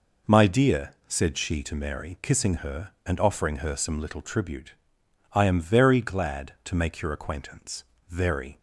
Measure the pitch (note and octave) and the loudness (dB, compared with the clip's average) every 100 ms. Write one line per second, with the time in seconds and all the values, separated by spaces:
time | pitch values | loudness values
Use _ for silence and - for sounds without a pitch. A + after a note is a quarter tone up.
0 | _ _ - G#2+ G#2 A#2 C3+ D2+ C#2 _ | _ _ 6 6 8 4 2 2 -2 _
1 | _ - F2 - - D#2 C#2+ D2+ C#2+ C2+ | _ -2 0 -2 -4 -4 -4 -6 -6 -8
2 | D2+ F2+ - C#3 G2+ E2 C#2+ C#2 F#2+ _ | -10 -12 -2 0 0 -2 -4 -10 -12 _
3 | - F2+ G2+ - D#2+ D2 D#2 C#2+ - D#2 | -6 0 0 2 -4 -2 -6 -4 -4 -4
4 | D#2 D#2 - A#2 F2 C#2 - _ _ _ | -6 -10 -4 -4 -2 -10 -14 _ _ _
5 | _ _ _ G2+ G2+ F2+ D#2+ A#2 C3 B2+ | _ _ _ 2 4 2 4 4 6 4
6 | A2 F#2+ E2 C#2 C#2 _ - F2 E2 - | 0 -4 -4 -6 -12 _ -4 -2 -2 -4
7 | D#2+ D2 - D2 - - - - _ _ | -6 -6 -6 -8 -10 -18 -14 -14 _ _
8 | _ E2+ F2+ C#2+ C2 D2 | _ -2 0 0 -6 -14